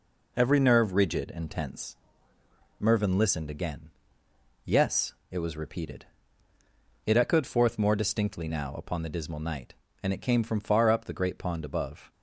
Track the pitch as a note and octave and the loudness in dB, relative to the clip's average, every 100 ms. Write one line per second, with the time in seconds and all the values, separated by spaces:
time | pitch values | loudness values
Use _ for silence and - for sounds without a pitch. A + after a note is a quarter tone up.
0 | _ _ _ - B2 C#3+ C3+ A#2+ G#2+ F#2 | _ _ _ -2 2 4 6 6 4 2
1 | F#2 E2 C#2 E2 D#2+ - C#2+ - - - | 2 0 -4 -6 -6 -4 -6 -8 -16 -18
2 | _ _ _ _ _ _ _ _ A2 A2+ | _ _ _ _ _ _ _ _ 2 2
3 | G2 F#2 G#2+ E2 D2+ D2+ F2 C#2+ D#2+ _ | 2 2 2 0 -6 -6 -6 -8 -14 _
4 | _ _ _ _ _ _ - A2+ C3+ - | _ _ _ _ _ _ 0 2 2 -2
5 | - _ _ F2+ E2+ D#2 D#2 - D2+ - | -6 _ _ -4 -4 -6 -8 -6 -6 -10
6 | - _ _ _ _ _ _ _ _ _ | -16 _ _ _ _ _ _ _ _ _
7 | - A2 B2 E3 C3 A#2+ A#2+ - G#2 G#2 | 0 2 4 2 2 2 2 2 2 2
8 | G#2+ - G#2 - D#2+ D#2+ C#2 D2 - F2 | 0 -2 -2 -2 -4 -4 -4 -8 -6 -4
9 | D#2+ E2 D#2+ D#2 D#2+ D2 B1 - _ _ | -2 -4 -4 -4 -4 -4 -8 -20 _ _
10 | G2 G2 - A#2+ A2 G#2+ - G#2+ A#2 A2+ | -4 -4 0 0 0 -4 2 2 4 2
11 | - - F#2 - F2+ E2 D2+ D#2+ C#2 D2 | -2 -2 -4 -2 -6 -4 -4 -4 -4 -10
12 | - _ | -20 _